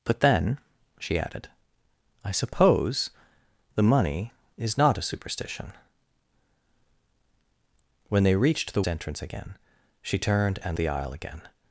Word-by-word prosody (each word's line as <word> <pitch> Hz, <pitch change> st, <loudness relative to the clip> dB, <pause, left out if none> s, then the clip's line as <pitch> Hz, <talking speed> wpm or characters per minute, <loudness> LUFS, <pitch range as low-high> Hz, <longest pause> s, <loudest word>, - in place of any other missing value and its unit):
But -, -, -1 dB
then," -, -, +4 dB, 0.4 s
she -, -, -2 dB
added, -, -, -8 dB, 0.7 s
"I 100 Hz, -, -5 dB
suppose 95 Hz, -, +3 dB, 0.7 s
the 105 Hz, -, +3 dB
money 110 Hz, -, +2 dB, 0.2 s
is 115 Hz, 0 st, -3 dB
not 145 Hz, -6 st, +5 dB
a -, -, -6 dB
superstition." 85 Hz, -, -6 dB, 2.4 s
When 100 Hz, -1 st, +4 dB
they 95 Hz, -1 st, +5 dB
reached 145 Hz, +10 st, +1 dB
the 100 Hz, -, +1 dB
entrance 80 Hz, -3 st, -5 dB
again -, -, -11 dB, 0.4 s
she 100 Hz, -, -2 dB
turned 100 Hz, 0 st, +1 dB
and 85 Hz, -4 st, -4 dB
the 85 Hz, -1 st, 0 dB
aisle 70 Hz, -3 st, -4 dB
again. 85 Hz, +7 st, -12 dB
100 Hz, 125 wpm, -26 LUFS, 85-110 Hz, 2.4 s, not